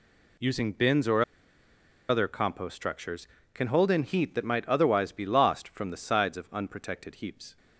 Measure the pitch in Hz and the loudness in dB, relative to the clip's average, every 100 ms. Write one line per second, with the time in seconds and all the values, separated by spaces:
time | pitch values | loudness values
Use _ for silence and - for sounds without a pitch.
0 | _ _ _ _ 123 127 113 95 123 143 | _ _ _ _ -2 0 -2 2 4 4
1 | 113 110 120 _ _ _ _ _ _ _ | 4 2 2 _ _ _ _ _ _ _
2 | - 117 98 - 104 - 90 - 92 - | 0 0 0 0 -2 -2 -10 -6 -6 -6
3 | - 85 - _ _ - 123 147 190 175 | -10 -10 -12 _ _ -6 0 2 2 2
4 | 131 185 151 - 110 117 113 139 156 101 | 0 -2 0 -2 -2 -4 0 2 4 4
5 | 98 - 98 127 123 80 - - 98 87 | 0 -4 0 4 4 2 -10 -8 -8 -6
6 | - 110 98 87 - 104 98 104 - 90 | 0 2 2 -2 -8 -8 -6 -8 -10 -10
7 | - - 98 - - - _ | -10 -10 -12 -12 -20 -20 _